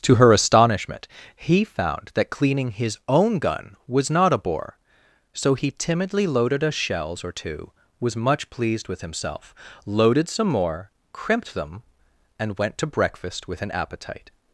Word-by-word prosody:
To 130 - +7
her 120 -1 +9
astonishment 110 +1 +4 0.3
he 180 +5 +3
found 220 - -5
that - - +1
cleaning 140 -3 0
his 110 0 -4
own 185 - +4
gun 105 -6 -4
was 130 +2 +1
not 180 +4 +4
a - - +4
bore, 100 - -6 0.6
so 140 - +2
he 135 +2 -2
timidly 190 +7 -1
loaded 135 0 +1
a 155 - +2
shells 85 - -3
or 90 - -7
two, - - -10 0.3
was 120 -1 -2
much 135 +6 0
pleased 115 -3 -3
with 95 -1 -8
himself, 80 -2 -8 0.3
loaded 115 +10 +3
some 225 +1 0
more, 90 - -2 0.2
crimped 225 +2 -2
them, 85 +10 -8 0.6
and 110 -3 -5
went 105 +1 -3
to 160 - -2
breakfast 150 - -3
with - - -9
an - - -6
appetite. - - -8
125 Hz, 160 wpm, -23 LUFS, 105-155 Hz, 0.6 s, her